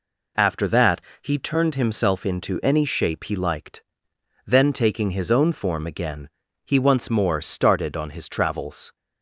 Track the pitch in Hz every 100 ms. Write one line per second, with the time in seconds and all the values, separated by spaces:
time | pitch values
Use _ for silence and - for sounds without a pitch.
0 | _ _ _ - 101 - 95 113 113 85
1 | - - - 143 - 156 165 135 120 110
2 | 107 95 101 90 - 92 131 151 143 -
3 | 90 80 - 98 90 78 - - _ _
4 | _ _ _ _ - 127 139 139 113 104
5 | 104 92 85 120 165 - 95 80 80 78
6 | 82 73 71 _ _ _ _ 135 131 127
7 | - 113 95 78 - - 120 90 80 78
8 | 78 76 - - 85 76 71 - - _
9 | _ _